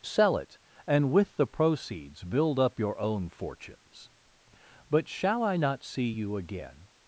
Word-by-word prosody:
Sell - - +4
it, - - -10 0.3
and 145 -2 +4
with 200 +1 +4
the - - +3
proceeds 110 - -2
build 140 - +1
up 130 -2 +2
your 105 -1 -1
own 105 -5 -2
fortunes." - - -13 0.8
But 155 +2 +3
shall 215 +5 0
I 200 -4 +1
not 140 -4 0
see 125 -3 -3
you 105 -2 -4
again 85 -2 -11
130 Hz, 155 wpm, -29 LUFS, 105-155 Hz, 0.8 s, Sell